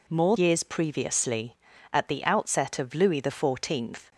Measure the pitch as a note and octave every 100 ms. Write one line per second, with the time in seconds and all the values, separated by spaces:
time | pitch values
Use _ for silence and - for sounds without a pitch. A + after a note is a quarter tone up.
0 | _ E3 F3 A3 F3 E3+ - - D#3+ C#3
1 | - - C3+ A2+ A#2 _ _ - - C#3+
2 | - C#3 C#3 G3+ - - C3+ - C3 D3
3 | G3 D3 C#3 - D3 B2+ - C#3 A#2 -
4 | -